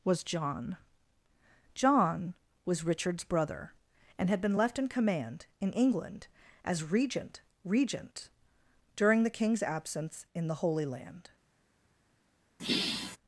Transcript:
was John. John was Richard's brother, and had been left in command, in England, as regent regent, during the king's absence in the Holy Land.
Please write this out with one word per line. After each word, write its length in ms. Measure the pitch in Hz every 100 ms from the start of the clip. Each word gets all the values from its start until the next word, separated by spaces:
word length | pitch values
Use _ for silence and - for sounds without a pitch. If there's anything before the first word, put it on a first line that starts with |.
was 200 | 190 175
John. 540 | - 170 143 139 120 180 _ _ _ _ _ _ _ _ _
John 580 | - 262 285 170 165 180 - _ _
was 200 | - 175
Richard's 380 | 165 160 185 175
brother, 500 | - 170 151 - - - _ _ _ -
and 120 | 185
had 120 | 196
been 160 | 208 202
left 240 | 233 -
in 80 | 262
command, 580 | 254 214 175 113 139 - _
in 120 | 196
England, 540 | - 254 190 - - - _ - _
as 260 | - 175 156
regent 500 | 208 262 180 92 - _ _
regent, 680 | 175 226 262 - - - - _ _ _ _ _ _ -
during 280 | 208 220
the 60 | 226
king's 320 | - 220 226
absence 600 | - 156 - 156 160 - -
in 120 | 175 165
the 160 | 156
Holy 240 | 175 156 143
Land. 440 | 123 - 175 - _ _ _ _ _ _ _ _ _ _ _ _ _ - - - - - -